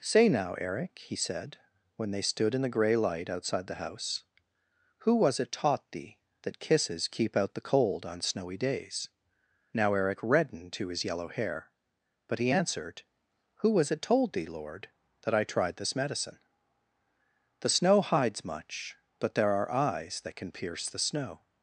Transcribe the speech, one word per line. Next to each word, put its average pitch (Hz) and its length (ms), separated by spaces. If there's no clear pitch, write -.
"Say 226 260
now, 95 260
Eric," 98 420
he - 180
said, 92 420
when 110 140
they 98 140
stood 110 320
in 131 80
the 123 120
grey 110 200
light 90 340
outside 92 380
the 90 140
house, 87 420
"who 226 140
was 190 260
it 123 120
taught - 400
thee - 260
that - 160
kisses - 500
keep - 300
out 98 160
the - 140
cold 104 360
on 87 160
snowy 92 380
days?" 127 520
Now 104 180
Eric 98 300
reddened 117 500
to 101 140
his 87 180
yellow 87 220
hair, 82 440
but 117 120
he 123 120
answered: 131 540
"Who 220 160
was 170 200
it 151 100
told 247 320
thee, 82 140
lord, 80 420
that 113 120
I 107 80
tried 90 340
this - 200
medicine?" 139 420
"The 127 100
snow 196 320
hides 135 440
much, - 520
but - 160
there 104 160
are 101 200
eyes 104 500
that - 160
can 92 160
pierce - 360
the 98 100
snow. 127 420